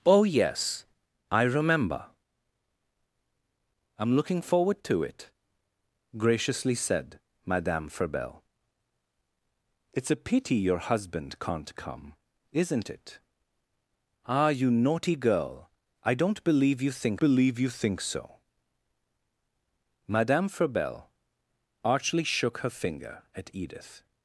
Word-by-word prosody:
'Oh 200 +3 +9
yes. 195 -11 +1 0.4
I 110 - +4
remember. 150 +5 +2 1.9
I'm 120 +4 +2
looking 170 +5 +1
forward 180 +4 +1
to - - +1
it,' - - -10 0.9
graciously 115 +3 +1
said 120 +1 -2 0.3
Madame 90 -4 -2
Frabelle. 75 - -5 1.5
'It's 130 -1 -4
a 155 - +4
pity 255 - 0
your 95 -3 +1
husband 85 - -4
can't - - -7
come, - - -13 0.4
isn't 155 - -1
it? - - -15 1.1
Ah, 140 +5 +3
you 130 -3 +2
naughty 155 +9 +2
girl, 125 -6 -1 0.3
I 125 - +2
don't 185 +10 0
believe 140 -5 +3
you 140 +1 +1
think 125 -6 -3
believe 130 -4 +4
you 130 +1 +1
think 115 -6 -3
so!' - - -6 1.7
Madame 135 - +2
Frabelle, 170 -4 -2 0.7
archly 165 -1 +2
shook 120 -3 0
her 125 - -1
finger 80 - -8
at - - -13
Edith. - - -12
130 Hz, 105 wpm, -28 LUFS, 115-160 Hz, 1.9 s, Oh